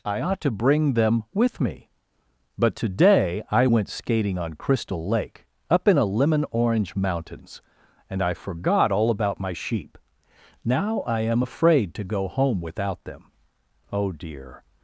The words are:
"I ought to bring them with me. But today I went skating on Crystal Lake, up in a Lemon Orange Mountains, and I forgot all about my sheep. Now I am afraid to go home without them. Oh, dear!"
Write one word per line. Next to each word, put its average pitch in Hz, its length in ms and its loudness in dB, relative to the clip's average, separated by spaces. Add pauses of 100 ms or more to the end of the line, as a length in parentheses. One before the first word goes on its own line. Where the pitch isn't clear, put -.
"I 104 180 -2
ought 185 200 -2
to 139 100 0
bring 139 420 2
them 113 400 2
with 226 280 0
me. 85 300 -4 (640)
But 110 180 2
today 104 760 2
I 120 160 4
went 117 260 2
skating 104 480 -2
on 82 160 -4
Crystal 90 560 -4
Lake, 104 380 -4 (240)
up 175 160 2
in 185 100 4
a 123 80 4
Lemon 143 460 2
Orange 117 440 0
Mountains, 87 680 -4 (480)
and 95 120 -2
I 90 140 0
forgot 104 560 0
all 110 180 2
about 104 300 -2
my 92 140 -4
sheep. - 440 -6 (680)
Now 196 380 0
I 113 200 -2
am 113 200 0
afraid 127 560 2
to 110 80 -6
go 98 240 -2
home 131 320 0
without 87 460 -6
them. 69 260 -14 (640)
Oh, 101 180 0
dear!" 71 540 -12 (200)